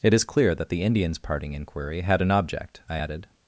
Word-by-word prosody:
"It 110 - +7
is 115 0 +7
clear - - +3
that - - -6
the 85 +1 -2
Indian's 100 -7 +2
parting 75 0 -5
inquiry 75 +3 -7
had 95 +1 +3
an 90 +1 +3
object," 100 -6 0
I 80 - -4
added. 75 +4 -6
90 Hz, 225 wpm, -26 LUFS, 75-100 Hz, -, It